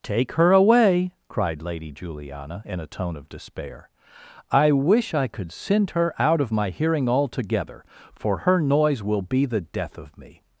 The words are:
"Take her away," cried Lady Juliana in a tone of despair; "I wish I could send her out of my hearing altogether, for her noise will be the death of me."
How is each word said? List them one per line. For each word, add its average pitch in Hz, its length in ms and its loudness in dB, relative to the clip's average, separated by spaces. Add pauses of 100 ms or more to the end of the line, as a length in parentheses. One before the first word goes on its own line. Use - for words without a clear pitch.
"Take 110 280 -2
her 170 200 4
away," 190 600 4 (160)
cried 82 340 -2
Lady 82 300 -6
Juliana 73 720 -10
in 90 160 -6
a 78 80 -6
tone 87 300 -6
of 73 100 -12
despair; - 640 -12 (600)
"I 151 220 4
wish 147 420 2
I 139 140 0
could 90 240 -8
send 208 400 0
her 170 260 0
out 151 220 2
of 117 140 0
my 104 180 0
hearing 147 400 0
altogether, 110 720 -2 (300)
for 98 260 -2
her 180 220 2
noise 147 420 2
will 104 200 0
be 131 240 0
the 113 160 -2
death 82 340 -6
of 73 220 -14
me." - 240 -20 (180)